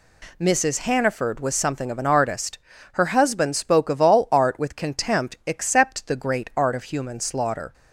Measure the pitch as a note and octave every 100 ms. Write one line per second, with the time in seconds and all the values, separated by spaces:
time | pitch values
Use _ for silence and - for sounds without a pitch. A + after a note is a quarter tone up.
0 | _ _ - - F3+ F3 D#3 C#3+ - B3+
1 | A3+ - A#2+ A2 C3 - D3+ C3+ B2+ A#2+
2 | C3+ D3 B2+ F#2 - - _ - - -
3 | F3 A#3 C#4 G#3 C#3+ C#3+ - E3 D#3 C#3+
4 | D#3+ A3 - C#3+ B2+ - D3 - D#3+ C#3
5 | - G3 B2+ - - D#3+ - B3+ C4 -
6 | - C3+ C3+ B2+ A#2 - C3+ B2 - D3
7 | B2+ A#2 - C3+ A#2 A2 D2+ _ _